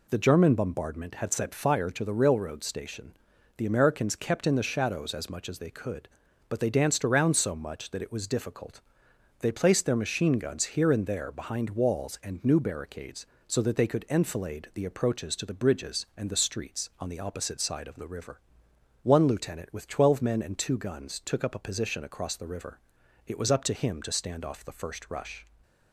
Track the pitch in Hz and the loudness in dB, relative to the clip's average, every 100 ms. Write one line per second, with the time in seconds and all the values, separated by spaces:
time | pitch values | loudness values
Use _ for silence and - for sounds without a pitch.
0 | _ 113 135 160 175 113 95 85 80 80 | _ 2 6 8 8 6 2 -2 -6 -6
1 | 87 - 110 - - - 139 139 87 - | -10 -6 -4 -2 -4 0 2 2 0 -4
2 | 107 107 139 120 87 76 - 80 71 - | -4 4 4 4 0 -6 -8 -8 -12 -14
3 | 78 _ _ _ _ - 110 110 147 151 | -16 _ _ _ _ -4 0 6 6 4
4 | 110 - - 170 160 135 113 - 127 87 | -2 -2 -2 0 2 2 0 0 -2 -2
5 | 73 76 - 87 - 90 82 - 131 92 | -6 -8 -8 -8 -10 -10 -12 -10 -8 -10
6 | - _ _ _ _ 117 113 135 147 143 | -14 _ _ _ _ -2 2 4 4 2
7 | 123 131 160 151 104 80 78 76 - 95 | 4 6 6 4 0 -4 -8 -10 -8 -8
8 | 92 113 98 120 92 - - - _ _ | -6 -6 -2 -4 -4 -12 -16 -16 _ _
9 | _ _ _ _ 117 113 175 190 - 120 | _ _ _ _ -2 4 4 4 2 0
10 | 104 - 170 123 71 73 - - 160 123 | 0 2 2 2 -2 -6 -4 2 4 4
11 | 98 95 67 69 - 117 110 104 123 85 | 2 -4 -6 -10 -6 -4 -4 0 0 0
12 | 67 - 101 90 123 160 107 78 69 - | -6 -10 -10 -2 4 4 2 -6 -10 -12
13 | 67 - - _ _ - 110 120 117 117 | -12 -14 -20 _ _ 0 2 2 2 0
14 | - 156 175 107 90 76 - - 95 - | 0 0 0 -2 -6 -8 -10 -6 -6 0
15 | 123 117 80 - 95 95 127 131 - - | 0 0 -6 -8 -8 2 2 2 0 -8
16 | - - 104 87 - 110 67 - - _ | -8 -8 -4 0 0 -2 -8 -8 -10 _
17 | 90 85 98 87 - 78 - 76 71 76 | -8 -6 -8 -6 -8 -4 -6 -6 -10 -12
18 | 76 87 - - _ _ _ _ _ _ | -10 -10 -12 -18 _ _ _ _ _ _
19 | 120 147 151 107 - 82 90 104 - - | 6 8 8 4 -2 -10 -10 -14 -6 6
20 | 143 139 123 113 92 95 - 123 101 76 | 6 6 2 0 -4 -6 -2 -2 -2 -8
21 | 69 - - 127 131 - - 101 110 90 | -12 -12 -4 -2 -2 -4 -8 -4 -2 -4
22 | 71 - 85 - 85 87 73 - _ _ | -10 -8 -8 -6 -8 -8 -10 -16 _ _
23 | _ _ - 104 120 135 - 104 123 82 | _ _ -10 -4 2 2 2 -2 -2 -4
24 | - - 95 85 78 73 - - 82 - | -6 -6 -6 -8 -8 -10 -14 -10 -10 -10
25 | - 78 - - - _ _ _ _ | -10 -10 -8 -16 -18 _ _ _ _